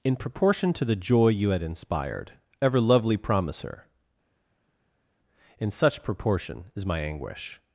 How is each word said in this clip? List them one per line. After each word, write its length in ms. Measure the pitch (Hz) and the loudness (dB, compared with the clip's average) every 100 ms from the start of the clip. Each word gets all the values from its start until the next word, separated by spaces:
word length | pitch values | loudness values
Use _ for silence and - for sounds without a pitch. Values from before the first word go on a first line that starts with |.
In 120 | 135 | 0
proportion 580 | 131 123 - 190 196 180 | -2 -4 0 2 2 0
to 120 | 165 | 0
the 100 | 123 | 0
joy 320 | 104 90 120 113 | 0 4 6 6
you 240 | 104 101 | 4 0
had 100 | 92 | 0
inspired 720 | 82 82 - 80 69 50 50 - _ _ | -2 -8 -4 -4 -4 -8 -12 -20 _ _
(ever 180 | 135 127 | 0 2
lovely 380 | 113 123 113 107 | 6 4 4 -2
promiser!) 680 | - 101 82 - - - _ _ _ _ _ _ _ _ _ _ _ _ _ _ _ _ _ _ | 2 0 0 -6 -12 -14 _ _ _ _ _ _ _ _ _ _ _ _ _ _ _ _ _ _
in 140 | 107 | -6
such 320 | - 156 - | 0 0 0
proportion 640 | - 98 113 92 - 60 90 | -8 -4 0 -2 -2 -14 -12
is 100 | - | -8
my 140 | 95 80 | -4 -2
anguish! 600 | 76 76 - - - - _ | -4 -6 -10 -12 -16 -18 _